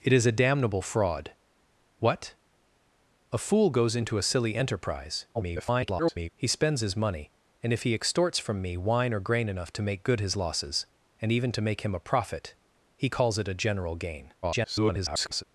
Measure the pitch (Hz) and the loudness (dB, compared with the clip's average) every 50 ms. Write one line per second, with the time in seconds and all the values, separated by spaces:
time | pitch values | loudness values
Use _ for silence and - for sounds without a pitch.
0 | - 127 127 127 110 123 110 113 127 131 143 143 127 107 101 95 - - - 113 | 6 6 6 8 6 6 6 6 4 4 4 4 2 2 0 0 -2 0 2 2
1 | 101 87 80 71 76 - - _ _ _ _ _ _ _ _ _ _ _ _ _ | 2 2 2 -2 -6 -10 -18 _ _ _ _ _ _ _ _ _ _ _ _ _
2 | 110 113 160 - - - - _ _ _ _ _ _ _ _ _ _ _ _ _ | 2 2 2 2 -6 -18 -18 _ _ _ _ _ _ _ _ _ _ _ _ _
3 | _ _ _ _ _ _ - 113 - - 202 214 214 180 120 120 117 117 110 120 | _ _ _ _ _ _ -4 -4 0 2 4 4 4 4 4 4 2 4 2 0
4 | 117 - 117 101 92 - - 131 117 113 104 113 135 127 107 90 - - 78 71 | -2 0 0 0 0 2 0 2 0 2 0 0 0 -2 -2 -4 -2 -4 -4 -4
5 | 67 78 - - - _ _ 117 95 87 85 90 - - 120 123 127 - 98 85 | -6 -8 -8 -8 -8 _ _ -6 -4 -4 -4 -4 -2 0 0 0 0 -2 -2 0
6 | 82 165 - 87 85 82 _ _ - 113 - - 156 156 151 123 113 101 92 107 | 0 -2 -2 -2 -6 -6 _ _ -2 -2 0 0 0 0 2 0 -2 -2 0 0
7 | 110 107 90 76 73 - _ _ _ _ _ _ - 117 120 110 - 127 113 104 | 0 0 -2 -4 -10 -14 _ _ _ _ _ _ -2 -2 -2 0 0 0 0 0
8 | - - - 170 175 175 - - - - 107 95 92 92 87 90 90 107 113 120 | 0 0 2 2 0 0 0 -4 -4 -2 -4 -2 -2 -4 -4 -2 0 0 2 2
9 | 123 127 113 101 92 113 117 120 117 104 95 92 87 - - - 104 101 101 92 | 2 0 -2 -2 0 0 0 0 0 -2 -4 -6 -8 -8 -6 -4 -2 -2 -2 -2
10 | _ - 123 104 104 92 87 101 90 82 80 - - 73 73 - - _ _ _ | _ 0 0 0 0 -2 -2 -2 -2 -2 -4 -4 -6 -4 -6 -6 -6 _ _ _
11 | _ _ _ _ 110 110 113 120 123 127 110 - 107 110 104 - - 107 95 87 | _ _ _ _ 0 0 2 2 0 0 -2 0 0 -2 -2 -2 -2 -4 -4 -4
12 | _ - - 127 - - 95 78 - - - _ _ _ _ _ _ _ _ _ | _ 0 0 0 0 -2 -8 -10 -10 -14 -20 _ _ _ _ _ _ _ _ _
13 | - 127 - - 127 117 104 107 101 98 95 92 - 110 104 98 90 82 85 85 | -4 -2 2 2 2 2 2 0 -2 -4 -4 -2 0 0 0 0 -2 -4 -6 -6
14 | 90 85 80 73 67 73 _ _ - 87 82 - 110 - - 107 107 107 87 98 | -6 -8 -8 -10 -14 -20 _ _ -4 -2 -2 -2 -2 -2 0 2 2 2 2 0
15 | 90 - 78 - - - - - - _ | -2 -4 -4 -4 -4 -4 -6 -8 -8 _